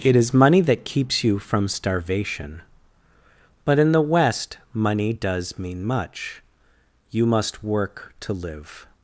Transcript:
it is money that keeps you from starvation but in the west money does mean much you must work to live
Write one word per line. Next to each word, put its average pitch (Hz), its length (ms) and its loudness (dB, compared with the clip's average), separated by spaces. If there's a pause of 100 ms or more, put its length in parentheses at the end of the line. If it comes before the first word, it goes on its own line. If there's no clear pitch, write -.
it 131 120 6
is 120 180 4
money 139 280 6
that 139 220 0
keeps - 400 -4
you 104 140 2
from 101 300 -2
starvation 90 960 -6 (1000)
but 143 120 4
in 151 140 4
the 160 100 4
west 151 560 0 (160)
money 107 400 0
does 92 460 -4
mean 92 260 -8
much - 580 -6 (680)
you 113 160 0
must 113 360 0
work 107 600 -4
to - 100 -8
live 80 540 -10 (180)